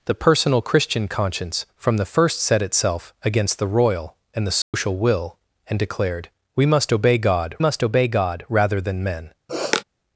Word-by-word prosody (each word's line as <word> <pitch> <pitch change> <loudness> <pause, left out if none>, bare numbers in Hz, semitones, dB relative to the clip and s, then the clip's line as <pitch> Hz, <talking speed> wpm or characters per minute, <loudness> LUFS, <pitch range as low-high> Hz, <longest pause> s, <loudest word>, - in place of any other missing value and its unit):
The - - -1
personal 145 -6 +4
Christian 115 -5 +1
conscience 90 -4 -3
from 120 -3 0
the 100 - -1
first 165 - +2
set 110 -2 +3
itself 85 -3 0
against 110 -2 0
the 105 - -1
royal 100 -7 0 0.2
and 110 -3 -3
the - - -4
social 95 0 -1
will 95 -6 -1 0.3
and 105 - -3
declared, 95 -4 -4 0.3
"We 130 - +4
must 150 -4 +3
obey 120 +2 +4
God 90 -7 0
must 155 -5 0
obey 125 +2 +3
God 95 -7 -2
rather 105 -2 +2
than 95 -1 -5
men." 80 -5 -6
105 Hz, 165 wpm, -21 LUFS, 95-120 Hz, 0.3 s, personal